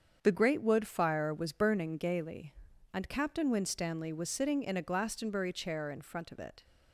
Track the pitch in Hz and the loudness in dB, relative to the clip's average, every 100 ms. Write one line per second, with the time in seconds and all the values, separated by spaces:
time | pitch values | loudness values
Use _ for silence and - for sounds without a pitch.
0 | _ _ 214 175 226 302 220 220 214 - | _ _ 2 6 4 4 4 2 2 2
1 | 165 156 151 151 165 - 214 208 160 160 | 2 4 0 -2 -4 2 4 4 0 -2
2 | 170 175 160 - 147 - - - - 190 | 0 0 -4 -10 -14 -18 -20 -20 -8 -8
3 | 196 240 294 - 294 220 185 - 170 160 | -4 -2 -2 2 2 2 0 -2 -2 -2
4 | 160 156 170 - 277 285 233 185 165 180 | -4 -4 -4 0 2 2 0 -2 0 0
5 | 220 - 220 202 180 - 190 156 147 139 | 0 -4 -2 -2 -2 -4 -4 -2 -4 -6
6 | - 170 165 - - - _ - _ | -8 -8 -8 -10 -10 -12 _ -20 _